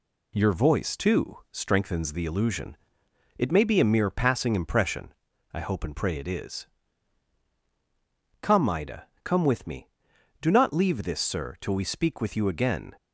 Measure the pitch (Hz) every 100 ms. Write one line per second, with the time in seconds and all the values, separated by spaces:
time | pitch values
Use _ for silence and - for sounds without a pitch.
0 | _ _ _ 104 104 87 139 120 - -
1 | 202 214 - - _ - - 98 - 85
2 | 78 78 80 87 113 - - - _ _
3 | _ _ _ - 127 180 220 208 113 110
4 | 104 - 127 127 123 101 82 117 95 -
5 | 50 _ _ _ _ 78 85 98 78 71
6 | 98 76 69 90 50 - - _ _ _
7 | _ _ _ _ _ _ _ _ _ _
8 | _ _ _ _ - 208 123 82 69 58
9 | - _ - 180 156 117 - 69 _ _
10 | _ _ _ _ 156 214 269 160 190 127
11 | 90 78 - 85 65 - - 98 95 -
12 | 170 - 107 110 101 78 127 80 50 -
13 | _